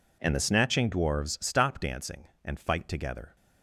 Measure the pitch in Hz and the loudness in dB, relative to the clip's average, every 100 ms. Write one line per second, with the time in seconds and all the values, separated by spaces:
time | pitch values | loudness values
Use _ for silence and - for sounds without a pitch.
0 | _ _ 82 69 - 104 123 - 117 90 | _ _ 0 2 4 4 4 2 2 2
1 | 80 73 73 - - 131 135 - 71 65 | 2 2 -2 -6 -2 2 2 0 -6 -6
2 | - 73 76 _ - 69 - 82 - 73 | -10 -14 -18 _ -8 -6 -2 -2 -2 -6
3 | 71 64 67 _ _ _ | -6 -8 -12 _ _ _